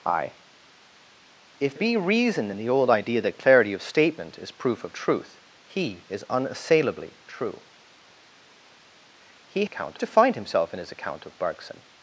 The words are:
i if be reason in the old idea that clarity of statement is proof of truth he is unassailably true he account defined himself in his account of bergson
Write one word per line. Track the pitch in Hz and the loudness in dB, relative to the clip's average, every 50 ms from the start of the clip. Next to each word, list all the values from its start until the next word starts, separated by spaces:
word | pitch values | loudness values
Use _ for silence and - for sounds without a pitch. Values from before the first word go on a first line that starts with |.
| - | 0
i | - 87 80 69 - - - - - - - - - - - - - - - - - - - - - - - - - - - | 0 0 0 -2 -6 -10 -16 -20 -20 -20 -20 -20 -20 -20 -20 -20 -20 -20 -20 -20 -20 -20 -20 -20 -20 -20 -20 -20 -20 -6 -4
if | 143 139 | -4 -4
be | 139 - 208 233 233 | -2 -2 -2 0 0
reason | 220 175 180 214 233 247 240 196 151 113 101 | 0 0 2 2 2 2 2 0 -2 -4 -4
in | 98 | -6
the | 101 110 120 | -6 -2 0
old | 127 139 131 123 | 2 2 4 4
idea | 117 107 101 120 117 117 | 4 2 2 0 -2 0
that | 101 101 - | 0 0 -4
clarity | - - 135 131 127 110 104 98 | 2 6 8 8 8 6 4 -2
of | 90 - | -6 -8
statement | - - 156 151 170 156 - 85 80 - - | 0 2 4 4 4 0 -4 -14 -14 -12 -14
is | - - | -16 -16
proof | - - - 127 110 - - | -14 -4 -2 -2 -2 -2 -6
of | 85 - | -12 -12
truth | - - - 143 98 - - - - - - - - - | -6 -2 -2 -2 -2 -4 -10 -20 -20 -20 -20 -20 -20 -20
he | - - 196 175 117 95 87 - - | -8 -6 -4 -4 -4 -6 -10 -10 -10
is | 95 101 - - | -10 -10 -6 -4
unassailably | 120 127 131 131 - - - - 165 156 147 117 90 - 82 82 - - - | -2 -2 -2 -4 -8 -10 2 4 4 4 4 2 -2 -4 -12 -14 -16 -20 -20
true | - - - 131 104 - - - - - - - - - - - - - - - - - - - - - - - - - - - - - - - - - - - - - - - | -20 -10 -6 -6 -6 -6 -10 -18 -20 -20 -20 -20 -20 -20 -20 -20 -20 -20 -20 -20 -20 -20 -20 -20 -20 -20 -20 -20 -20 -20 -20 -20 -20 -20 -20 -20 -20 -20 -20 -20 -20 -20 -20 -20
he | - - 190 208 | -6 -2 -2 -2
account | 202 - - - 71 - | -2 -4 -8 -8 -8 -6
defined | - 247 - - 220 233 262 214 | -8 -8 2 6 6 6 6 2
himself | 117 101 - - 95 85 - | -2 -6 0 0 0 0 0
in | - 92 | -4 -10
his | 85 - | -10 -12
account | - - - 85 73 76 - | -12 -10 -8 -10 -10 -10 -14
of | 76 - - | -18 -8 -4
bergson | 92 85 78 - - - - 85 - - - - | -4 -4 -4 -6 -14 -18 -20 -20 -20 -20 -20 -20